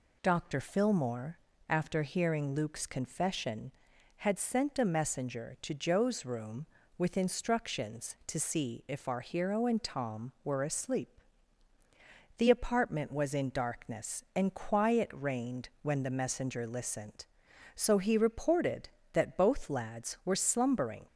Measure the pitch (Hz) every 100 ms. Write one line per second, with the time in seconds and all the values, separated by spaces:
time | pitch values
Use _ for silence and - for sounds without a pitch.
0 | _ _ 190 175 - 139 - 196 208 190
1 | 127 120 131 170 _ _ - 156 156 160
2 | 147 180 170 156 143 139 151 - - 135
3 | 127 - 180 - - 110 127 _ _ _
4 | _ _ 208 196 - 247 285 - 226 160
5 | 151 - 127 117 117 135 - 147 170 180
6 | 254 - 123 117 110 117 156 _ _ -
7 | 175 - 185 - - 233 - - 107 113
8 | - - - 156 - 170 131 117 - 147
9 | - 120 - 170 185 208 240 226 - 139
10 | 113 107 123 _ 139 139 147 - - 247
11 | 123 - _ _ _ _ _ _ _ _
12 | - - _ - 233 240 - 240 240 151
13 | 143 143 143 143 135 135 120 117 - 107
14 | - - _ - 190 - - 208 220 233
15 | 196 139 139 127 120 123 - _ 147 139
16 | 131 131 127 - 131 123 117 123 120 -
17 | 104 - - _ _ - - - - 202
18 | 196 220 226 - - 349 143 117 - _
19 | _ 170 101 - 196 277 - 135 113 117
20 | - - - 185 - 240 262 247 120 104
21 | -